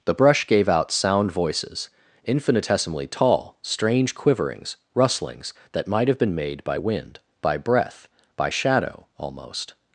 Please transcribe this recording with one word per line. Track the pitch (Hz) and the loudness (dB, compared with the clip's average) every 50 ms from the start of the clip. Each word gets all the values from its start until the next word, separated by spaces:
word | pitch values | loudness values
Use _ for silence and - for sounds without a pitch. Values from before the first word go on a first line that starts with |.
| _ | _
The | - 85 | -2 2
brush | - 131 143 147 - - | 6 6 6 6 4 2
gave | - 113 104 98 | 4 4 4 4
out | 98 87 80 - - | 4 2 2 2 0
sound | - - - 98 98 101 104 98 | -2 -2 0 2 2 2 0 0
voices | 82 90 87 78 - - - - - - - - _ _ _ _ _ _ _ | 0 -2 -2 -2 -2 -4 -8 -8 -10 -12 -12 -14 _ _ _ _ _ _ _
infinitesimally | - 123 147 - - 123 107 - - 104 95 - 87 80 73 71 | -2 -2 0 0 2 0 0 2 0 0 0 0 -4 -6 -6 -6
tall, | - - - 131 127 98 - - - _ _ | -8 0 2 4 4 4 2 0 -10 _ _
strange | - - - - 110 110 117 131 131 123 - | -8 -8 -4 -2 0 2 2 2 0 0 -4
quiverings, | - - 147 135 - 78 69 57 50 - - - _ _ _ _ | 0 2 2 2 2 0 -4 -4 -8 -12 -14 -14 _ _ _ _
rustlings | 123 127 127 - - - 65 60 60 - - - - - _ | 2 2 2 0 -4 -6 -10 -10 -12 -14 -16 -16 -16 -20 _
that | - 85 - | -6 -6 -2
might | 92 101 107 123 | 0 0 2 2
have | 135 131 - | 2 2 2
been | 127 107 85 | 0 0 0
made | 82 76 73 73 73 _ | -2 -4 -4 -6 -6 _
by | 73 73 | -4 -4
wind, | 76 80 107 107 80 64 62 71 - _ _ _ _ | -2 -2 -2 -4 -4 -6 -10 -20 -20 _ _ _ _
by | - 80 76 | -2 -2 -2
breath, | 76 71 - 123 123 - - - - - _ _ _ _ _ _ | -2 0 0 0 0 0 -2 -10 -20 -20 _ _ _ _ _ _
by | - 71 73 | -4 -4 -2
shadow, | - - - 135 131 123 82 - - - - _ _ - | -2 -2 0 2 2 2 0 -2 -8 -12 -20 _ _ -10
almost. | 73 71 67 67 67 - - - - - - _ _ _ | -10 -10 -10 -12 -16 -12 -12 -12 -12 -12 -16 _ _ _